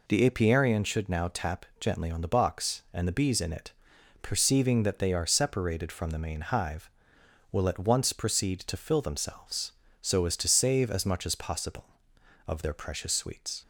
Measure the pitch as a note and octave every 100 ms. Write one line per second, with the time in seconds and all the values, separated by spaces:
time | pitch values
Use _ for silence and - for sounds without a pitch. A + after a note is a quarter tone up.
0 | - G#2 B2+ - A2 B2+ C3 G#2+ G2+ A2
1 | G2 E2+ F2 - E2+ F2+ - - - -
2 | E2 E2 E2+ A#2+ G2 - - - _ F#2
3 | F2 F2 C#3+ A2 E2 D#2+ - _ _ -
4 | - _ - G2+ - C3+ B2+ A#2+ G2+ -
5 | F#2+ F2 E2 - C#3+ G#2 F2 E2 D#2+ -
6 | E2+ D#2+ D#2+ D#2 D#2+ B2 D#2+ D#2 - _
7 | _ _ _ _ _ G2 F#2 - F#2+ B2
8 | B2 - A2 - G2 F#2 - - - D#3
9 | G2+ C#2+ - - - - - _ _ _
10 | - F#2+ F2 - - - B2+ C3 A#2+ F#2+
11 | G2+ F2+ - - - E2+ - - - _
12 | _ _ _ - - D#2+ D#2 D2 - D#2
13 | - - - - - -